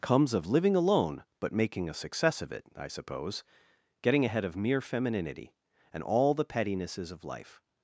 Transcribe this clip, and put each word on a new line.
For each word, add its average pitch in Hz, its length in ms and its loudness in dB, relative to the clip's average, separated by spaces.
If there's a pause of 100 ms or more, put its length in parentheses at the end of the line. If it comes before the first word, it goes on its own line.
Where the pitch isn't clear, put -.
Comes 131 320 4
of 85 140 0
living 175 280 4
alone 170 480 2 (160)
but - 140 -4
making 101 340 0
a 78 60 -6
success - 480 -2
of 82 100 -8
it, 55 140 -12 (100)
I 71 120 -10
suppose, 71 560 -8 (580)
getting 131 240 4
ahead 107 200 0
of 87 120 -4
mere 120 240 0
femininity 98 760 -4 (380)
and 82 100 -8
all 131 320 4
the 147 100 0
pettinesses 95 680 -4
of 82 120 -14
life. 65 360 -12 (240)